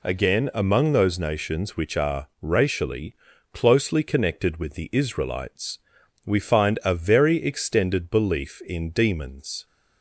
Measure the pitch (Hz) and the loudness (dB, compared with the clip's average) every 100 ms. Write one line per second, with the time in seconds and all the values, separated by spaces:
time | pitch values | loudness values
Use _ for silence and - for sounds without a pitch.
0 | - 95 95 101 139 113 98 104 156 135 | -4 0 2 2 0 -2 2 2 4 4
1 | 95 87 80 78 - 80 101 - 78 80 | 2 0 -4 -4 -4 -4 -4 -4 -4 -2
2 | 73 69 69 _ 78 90 143 - 71 64 | -2 -4 -8 _ -2 0 0 -2 -6 -6
3 | 82 _ _ _ _ - 117 135 - 160 | -12 _ _ _ _ 0 4 4 4 -2
4 | 147 139 92 - 90 80 82 - 82 127 | 0 0 0 0 -4 -2 -8 -6 -4 -2
5 | 135 - 65 62 65 _ - - _ _ | -2 -4 -6 -6 -10 _ -14 -14 _ _
6 | _ _ - 104 - 113 104 107 95 87 | _ _ -2 -2 4 4 4 2 0 0
7 | 85 117 151 165 131 - - 110 92 92 | 4 4 6 2 -2 -6 0 0 2 -2
8 | 87 110 104 78 69 - - 87 82 82 | 0 0 2 -2 -4 -14 -8 -6 -4 0
9 | 113 85 65 69 - - - _ _ _ | 0 0 -8 -14 -14 -14 -16 _ _ _